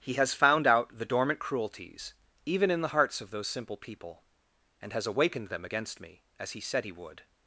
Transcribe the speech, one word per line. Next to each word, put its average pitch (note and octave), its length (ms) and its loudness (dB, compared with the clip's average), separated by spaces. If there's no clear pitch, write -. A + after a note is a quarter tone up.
He C3 120 -6
has C3 200 2
found D3 320 6
out A#2+ 320 4
the A2 80 -4
dormant C3 320 2
cruelties, G2+ 760 -6
even F#3 280 2
in E3+ 100 0
the D#3+ 80 -2
hearts D3 320 2
of G2+ 120 -12
those G#2 160 -6
simple G#2+ 280 -6
people; E2+ 480 -14
and G2+ 140 -10
has A2 120 -2
awakened A2+ 420 0
them F2 180 -8
against G#2+ 360 -8
me, E2+ 220 -18
as - 140 -10
he A2 80 -10
said - 240 -2
he G#2 80 -10
would. E2 320 -14